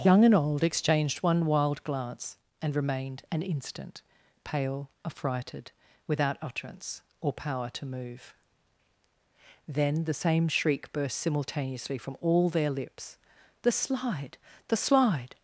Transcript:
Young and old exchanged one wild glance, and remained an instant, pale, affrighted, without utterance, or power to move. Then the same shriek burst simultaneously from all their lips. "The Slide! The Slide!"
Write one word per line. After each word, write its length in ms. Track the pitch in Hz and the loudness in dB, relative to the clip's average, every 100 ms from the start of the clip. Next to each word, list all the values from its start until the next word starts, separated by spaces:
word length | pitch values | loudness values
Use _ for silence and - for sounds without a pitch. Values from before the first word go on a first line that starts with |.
Young 220 | 185 190 | 8 8
and 80 | 233 | 8
old 300 | 202 147 147 | 6 4 2
exchanged 580 | 165 - - 156 147 - | 0 0 2 2 2 0
one 240 | 175 170 | 2 2
wild 380 | 160 151 147 147 | 2 2 2 -2
glance, 540 | - 139 123 120 - - _ _ | -4 -4 -6 -10 -14 -16 _ _
and 160 | 151 | -2
remained 460 | 143 139 135 135 131 - | -2 -2 -2 -6 -10 -6
an 120 | 156 | -4
instant, 600 | 185 147 - - - - _ _ _ _ | -2 -4 -6 -12 -12 -16 _ _ _ _
pale, 460 | - 147 135 135 139 _ | -6 -2 -2 -4 -10 _
affrighted, 680 | 165 - 143 127 - 135 - _ _ _ - | -12 -6 -4 -4 -6 -12 -16 _ _ _ -4
without 300 | 147 143 135 | 0 0 -2
utterance, 640 | 143 - - - - - _ _ | -8 -10 -12 -14 -14 -14 _ _
or 140 | 151 | -6
power 340 | - 151 131 123 | -4 -6 -4 -6
to 160 | - | -8
move. 500 | 139 127 123 123 - _ _ _ _ _ _ _ _ _ _ _ - - - | -8 -8 -8 -12 -18 _ _ _ _ _ _ _ _ _ _ _ -20 -20 -6
Then 380 | 139 143 156 160 | 0 2 2 -2
the 80 | |
same 340 | 147 170 160 165 | 0 2 4 2
shriek 420 | - 160 139 - | 2 2 0 -2
burst 240 | 151 139 - | -4 -4 -2
simultaneously 800 | 165 147 135 151 135 131 - 135 | -2 0 -2 -4 -4 -6 -8 -8
from 180 | - 131 | -8 -4
all 260 | 170 170 175 | 2 4 4
their 220 | 165 151 | 2 0
lips. 480 | 135 123 - - - _ _ _ _ | -2 -6 -12 -18 -18 _ _ _ _
"The 100 | 240 | -2
Slide! 680 | - - 254 254 156 139 - - - - | 0 -4 -2 -2 -4 -6 -12 -20 -20 -2
The 100 | 220 | -2
Slide!" 580 | - 269 247 151 120 - | 4 6 6 2 -4 -16